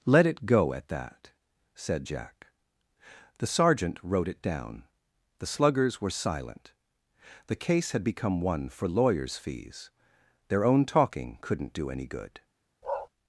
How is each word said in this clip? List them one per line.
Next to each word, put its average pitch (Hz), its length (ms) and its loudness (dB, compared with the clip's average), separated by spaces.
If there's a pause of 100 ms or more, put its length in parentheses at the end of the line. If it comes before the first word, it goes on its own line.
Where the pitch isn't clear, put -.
"Let 151 180 8
it 143 220 -2
go 95 260 6
at 67 140 -8
that," - 440 -10 (440)
said 71 320 -4
Jack. 65 400 -10 (880)
The 120 100 -4
sergeant 143 560 2
wrote 90 280 -2
it - 100 -12
down. 58 440 -6 (560)
The 92 60 -10
sluggers 135 540 0
were 98 100 -4
silent. 69 640 -6 (760)
The 110 80 -2
case - 360 -2
had 110 120 -2
become 98 360 0
one 80 300 -2
for - 180 -6
lawyers' 87 480 0
fees. - 540 -14 (580)
Their 101 160 0
own 135 220 4
talking 67 560 0
couldn't - 320 -6
do 71 160 -6
any 65 160 -6
good. 58 340 -12 (880)